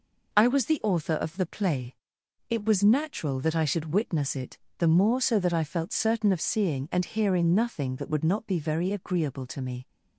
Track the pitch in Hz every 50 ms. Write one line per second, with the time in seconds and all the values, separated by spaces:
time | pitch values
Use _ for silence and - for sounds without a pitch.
0 | _ _ _ _ _ _ _ 208 220 247 240 277 - - 320 - - 214 185 165
1 | - - 160 - 170 160 - 185 180 - - - 208 180 147 131 127 123 _ _
2 | _ _ _ _ _ _ _ _ _ _ 233 220 208 220 214 185 196 208 233 285
3 | 311 302 - - - 143 135 131 131 160 156 165 156 147 - 165 156 156 147 202
4 | 233 _ - 151 139 - - 135 127 - - _ - - _ - 175 160 160 175
5 | 196 220 240 262 - - 233 202 175 175 170 165 156 - - 170 165 - - -
6 | - 220 233 220 - 202 190 165 - - - 220 208 180 143 131 135 - - 180
7 | 180 - - 220 214 202 185 175 170 165 175 208 233 233 - - 139 127 131 127
8 | 139 - 156 147 156 160 190 226 - - 190 165 147 160 151 160 175 190 202 190
9 | _ - 185 175 160 143 - 135 127 - - 139 127 127 123 123 131 _ _ _
10 | _ _ _